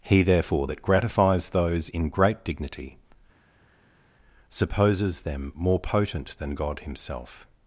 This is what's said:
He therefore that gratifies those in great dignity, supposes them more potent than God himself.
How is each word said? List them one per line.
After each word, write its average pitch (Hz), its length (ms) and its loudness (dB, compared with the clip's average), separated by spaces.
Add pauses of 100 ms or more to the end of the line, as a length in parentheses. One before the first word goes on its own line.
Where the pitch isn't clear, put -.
He 95 220 4
therefore 82 440 2
that 67 160 -8
gratifies 95 680 2
those 85 400 0
in 82 220 -4
great 98 360 0
dignity, 69 540 -8 (1500)
supposes 101 720 2
them 69 320 -6
more 92 260 2
potent 101 580 -4
than 73 160 -6
God 73 280 -6
himself. - 680 -10 (200)